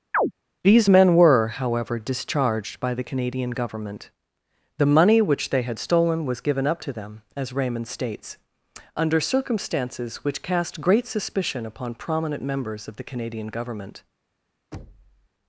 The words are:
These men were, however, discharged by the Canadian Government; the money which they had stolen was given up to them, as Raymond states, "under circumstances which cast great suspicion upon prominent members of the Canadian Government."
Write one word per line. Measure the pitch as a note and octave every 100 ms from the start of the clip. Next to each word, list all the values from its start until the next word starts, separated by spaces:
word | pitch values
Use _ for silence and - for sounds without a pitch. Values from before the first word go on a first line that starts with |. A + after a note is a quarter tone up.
| _ - - _ _ _
These | F#3+ A3+ G3+
men | F#3 F#3+
were, | E3+ E3+ B2 A2
however, | A2 B2+ A#2 A#2 A#2
discharged | A2 B2+ - D3+ B2+ A2 G#2 -
by | B2+
the | B2
Canadian | B2+ C3 B2 B2+ B2
Government; | A#2+ A#2+ A2 G#2 G2+ - _ _ _ _ _ _ -
the | C#3+
money | D3 F#3 A3+
which | G3 C#3 -
they | C3+
had | A#2+ A2+
stolen | - E3+ E3+ E3
was | D3 B2
given | D3 C3+
up | C3+ D#3+
to | -
them, | A2+ G#2 G#2+ _
as | - C3
Raymond | B2+ B2+ A#2 A2+
states, | - B2 G#2 - - _ _ _ - -
"under | - D#3+ D#3+
circumstances | - C4 C4 A3 - D3+ B2+ - A#2+ -
which | D3 C#3
cast | - F3+ E3+ -
great | D3+ A3 A#3+
suspicion | G#3+ - - - B2+
upon | A2+ - B2 A#2
prominent | - D#3+ D#3+ D3
members | C#3 C#3 A2+ G#2+ -
of |
the | G#2+
Canadian | - B2 A#2 A2 G#2+
Government." | A#2 A#2+ A2 G2 - _ _ _ _ _ _ _ - - - _ _ _ _